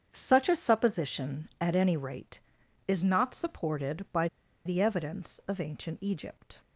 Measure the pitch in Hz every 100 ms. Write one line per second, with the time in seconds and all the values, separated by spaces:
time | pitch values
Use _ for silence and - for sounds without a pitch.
0 | _ - - 269 302 349 - 220 233 185
1 | 147 - 147 139 156 - 170 175 190 160
2 | 135 135 - - _ _ _ _ - 190
3 | 185 190 240 - 330 - 156 147 139 160
4 | 196 170 170 _ _ _ 175 180 214 196
5 | 160 160 - - - 190 151 151 - 165
6 | 196 180 196 - _ - _